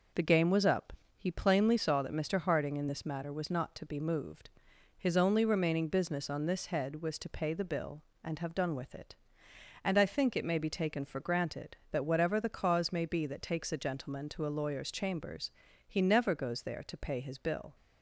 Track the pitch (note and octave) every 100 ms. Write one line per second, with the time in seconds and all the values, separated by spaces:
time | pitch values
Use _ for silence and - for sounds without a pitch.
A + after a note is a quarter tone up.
0 | _ - D#3+ E3 E3+ G3 F#3+ A#2+ - -
1 | _ _ F#3 - G3+ F#3+ A3 A#3 - C#3+
2 | C3+ D#3 D3+ F#3+ F#3 D#3+ C#3+ D3 C#3+ C#3+
3 | D#3 C#3 C#3+ D3 D3+ F3 - - - C#3+
4 | D#3 D#3+ D#2+ D#2 - _ - - _ -
5 | F3+ E3+ F#3 G#3+ A3 G#3 E3+ E3 D#3+ F#3
6 | F3 C#3+ - C#3+ D#3 F#3 - E3 C3+ D3+
7 | D#3+ - - - D#3 E3 F#3 C#3 - D3+
8 | _ _ D#3+ D3+ E3 F3+ F3 C#3+ B2 -
9 | - - _ _ - - - - - F#3+
10 | G3 - C4+ E3 - E3 D#3 - D#3+ D3
11 | C#3 - - F3 E3+ - - - _ D3+
12 | C#3+ E3 F3 G#3+ - - F3+ F3 E3+ F3
13 | E3 E3+ D3 C#3 - E3+ - D3+ C#3+ C3+
14 | - C#3 D3 - D3+ D3 D3 C#3 - -
15 | F#3+ F3 - D#3+ - _ - - _ G3
16 | F#3 A3 A#3 D#3+ B2+ A#2+ - - - -
17 | - C3 C3+ C3 D#3+ D3+ D3+ - _ _